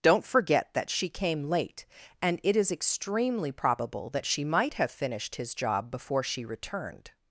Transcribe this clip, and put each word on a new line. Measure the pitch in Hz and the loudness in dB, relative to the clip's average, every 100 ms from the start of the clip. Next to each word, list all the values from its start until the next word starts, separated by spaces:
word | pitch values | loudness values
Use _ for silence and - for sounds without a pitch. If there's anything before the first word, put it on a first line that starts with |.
Don't | 165 196 | 8 6
forget | - 262 170 143 - | 4 0 4 2 2
that | 131 - | -4 -2
she | - 180 | -4 -4
came | - 185 156 | -2 -2 -2
late, | 143 170 110 - - - - _ | 0 -2 -2 -8 -20 -20 -20 _
and | 180 170 | -2 2
it | 185 | 2
is | 208 196 | 2 2
extremely | 180 - - - 214 254 233 147 | 0 -2 -4 -2 0 0 0 -2
probable | 135 135 120 117 104 110 | 0 0 2 -2 -4 -4
that | 143 | -4
she | - - | 0 -2
might | 147 165 269 | 2 2 2
have | - 135 | 0 -2
finished | - 135 110 - | 0 -4 -4 -6
his | - 120 | -8 -8
job | - 120 101 117 | -4 0 0 0
before | 123 - 135 | -10 -2 -2
she | 127 - | 0 -6
returned." | 117 113 - 202 107 - - _ _ | -6 -10 -6 -6 -6 -10 -20 _ _